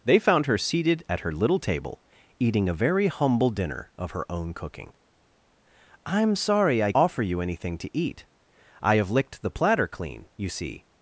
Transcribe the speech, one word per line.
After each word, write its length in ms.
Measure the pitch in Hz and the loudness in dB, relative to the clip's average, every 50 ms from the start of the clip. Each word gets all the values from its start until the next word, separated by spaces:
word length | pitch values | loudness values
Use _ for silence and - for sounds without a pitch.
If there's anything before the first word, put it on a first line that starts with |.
| _ | _
They 160 | 120 151 220 | 4 4 4
found 280 | - 233 185 151 143 | 6 4 4 4 4
her 100 | 139 117 | 2 0
seated 460 | 98 - - - 170 160 165 170 160 - | 0 0 -2 -2 0 2 2 0 0 -2
at 120 | - 90 - | -4 -6 -4
her 120 | - 85 | -2 -4
little 280 | 78 76 101 131 180 190 | -2 0 2 2 2 0
table 420 | - - 85 71 67 71 - _ _ _ _ - _ _ _ _ | 0 -2 -2 -2 -4 -8 -12 _ _ _ _ -20 _ _ _ _
eating 280 | 123 113 101 107 98 | 0 2 2 2 2
a 60 | 90 85 | 2 2
very 320 | 80 110 143 180 196 208 | 2 0 2 2 2 0
humble 460 | 185 - - 147 135 123 113 127 127 | 0 0 2 2 2 4 4 2 2
dinner 400 | 104 98 92 76 64 62 - - _ - | 2 0 -4 -4 -4 -10 -12 -14 _ -8
of 120 | 90 82 | -8 -6
her 140 | - 92 - - | -4 -6 -6 -4
own 200 | 87 85 82 85 | -4 -6 -4 -6
cooking. 420 | 82 - 90 80 - - - - _ _ _ _ _ _ _ _ _ _ _ _ _ _ _ _ _ _ _ _ - _ _ | -6 -8 -10 -10 -10 -14 -18 -18 _ _ _ _ _ _ _ _ _ _ _ _ _ _ _ _ _ _ _ _ -20 _ _
"I'm 280 | - 180 208 220 220 208 | -2 0 2 2 2 2
sorry 460 | 190 - - 208 208 202 165 131 113 | 0 2 2 2 4 4 4 4 4
I 100 | 104 101 101 | 2 2 4
offer 260 | 131 160 180 - - | 4 2 2 2 -2
you 200 | 113 92 87 87 | -2 0 0 0
anything 360 | 87 90 87 - - 87 85 80 | 0 -2 -4 -4 -6 -6 -6 -6
to 180 | - - - | -8 -6 -4
eat. 280 | 151 175 139 - - - _ _ _ _ _ _ _ _ _ _ - | -4 -4 -4 -6 -10 -20 _ _ _ _ _ _ _ _ _ _ -2
I 140 | - 101 107 | 0 2 2
have 160 | 110 101 92 | 2 2 2
'licked 300 | 107 131 135 _ - - | 0 -2 -2 _ -10 -8
the 100 | - 95 | -8 -8
platter 360 | - - 156 196 226 170 104 | -2 0 0 2 2 0 0
clean,' 420 | 82 - - 90 73 62 55 - _ _ | -4 -4 -8 -8 -8 -8 -12 -16 _ _
you 100 | - 101 | -8 -6
see. 380 | 92 - - 85 69 50 - _ _ _ _ | -6 -6 -6 -8 -8 -8 -12 _ _ _ _